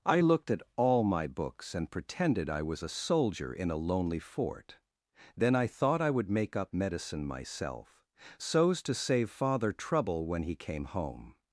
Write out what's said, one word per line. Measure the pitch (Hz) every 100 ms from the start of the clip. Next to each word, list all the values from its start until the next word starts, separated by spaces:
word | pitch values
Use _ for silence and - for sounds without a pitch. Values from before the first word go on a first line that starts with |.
I | - 165
looked | 165 165 -
at | - - -
all | 127 123
my | 104 87 76
books | 69 69 - -
and | 92 80
pretended | 90 - - 175 104 76
I | 76
was | 78 80
a | 82
soldier | - - 170 117 - 65
in | - 87
a | 78
lonely | 82 92 87 82
fort; | - - 98 - - - _ _ _ _ - -
then | 117
I | 127 120
thought | - 135 160
I | 156
would | 127 98
make | 104 107
up | 107 95
medicine | 90 95 85 - 78
myself, | 71 65 65 - 73 58 - _ _ _ - -
so's | - 160 170 180
to | -
save | 127 - 123 110
Father | - 135 135 107
trouble | - - 160 110 85 80
when | 85
he | 82
came | 85 - 76
home. | 71 95 76 60 57 - _